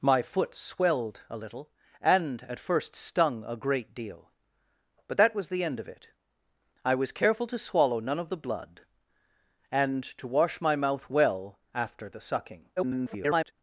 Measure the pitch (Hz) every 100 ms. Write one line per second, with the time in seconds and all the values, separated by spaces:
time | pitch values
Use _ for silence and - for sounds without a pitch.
0 | 139 131 117 190 170 - - - 180 143
1 | 110 - - 113 107 120 151 _ _ _
2 | - 185 160 120 113 123 - 165 - -
3 | - - 160 117 113 120 135 135 113 117
4 | 110 85 - _ _ _ _ _ _ _
5 | - - 226 214 180 185 170 120 95 92
6 | - _ _ _ _ _ _ _ 131 131
7 | 131 - 123 - 240 240 - 175 139 120
8 | 117 156 170 175 135 107 82 87 _ _
9 | _ _ _ _ _ _ _ 139 139 135
10 | - - 123 135 165 - 165 147 139 135
11 | - 139 139 95 98 - _ 127 117 -
12 | 104 110 - 120 - 87 _ - 127 127
13 | 127 202 - 165 156 _